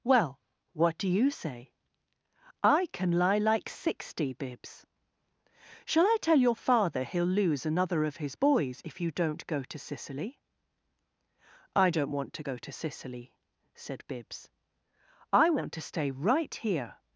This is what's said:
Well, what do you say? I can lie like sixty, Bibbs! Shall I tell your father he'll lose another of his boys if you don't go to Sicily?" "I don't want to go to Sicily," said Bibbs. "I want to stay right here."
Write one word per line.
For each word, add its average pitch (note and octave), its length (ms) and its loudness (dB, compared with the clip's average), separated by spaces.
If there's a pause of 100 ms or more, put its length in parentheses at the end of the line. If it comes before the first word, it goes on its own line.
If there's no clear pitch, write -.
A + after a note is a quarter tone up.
Well, G#3+ 360 2 (340)
what E3 240 2
do G3 100 -2
you G3+ 220 4
say? B2+ 440 -8 (880)
I D4+ 280 4
can F3+ 200 0
lie F3+ 260 4
like G#3+ 320 0
sixty, - 640 -4
Bibbs! - 540 -12 (960)
Shall E4 200 4
I A4 160 4
tell D#4+ 160 4
your B3 180 4
father G3 480 2
he'll F3 220 0
lose F3+ 400 0
another E3 380 0
of D3+ 140 -4
his D3 180 -8
boys G#3 520 0
if - 160 -10
you E3+ 100 -2
don't D#3+ 340 -2
go C#3+ 180 -4
to - 140 -12
Sicily?" C#3+ 640 -8 (1400)
"I F#3+ 140 6
don't D3+ 240 0
want C#3 220 -4
to D3+ 100 -10
go C3 160 -4
to - 140 -12
Sicily," B2 640 -10 (380)
said - 320 -12
Bibbs. - 440 -12 (840)
"I C#4+ 180 6
want D#3 220 0
to D#3+ 80 -6
stay D3 300 -2
right G3+ 440 0
here." D3+ 420 -4 (180)